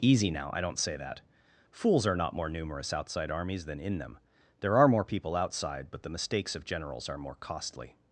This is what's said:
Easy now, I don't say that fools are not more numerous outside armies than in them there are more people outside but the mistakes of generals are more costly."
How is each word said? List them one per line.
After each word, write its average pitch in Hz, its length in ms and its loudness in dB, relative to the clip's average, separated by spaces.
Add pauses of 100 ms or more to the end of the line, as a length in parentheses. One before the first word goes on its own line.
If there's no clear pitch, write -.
Easy 117 300 6
now, 71 200 -4
I 87 100 -2
don't 87 180 -2
say 76 180 -2
that 67 240 -10 (480)
fools 160 360 4
are 92 100 4
not 82 200 0
more 82 140 -2
numerous 78 440 -6
outside 78 380 -4
armies 87 360 -4
than 73 140 -8
in 95 180 -4
them 62 200 -10 (420)
there 101 160 2
are 143 120 10
more 110 160 4
people 87 320 -2
outside 73 540 -4
but - 120 -12
the 80 60 -10
mistakes 92 480 -4
of 76 80 -10
generals 73 440 -6
are 73 100 -6
more 69 180 -8
costly." - 640 -10 (140)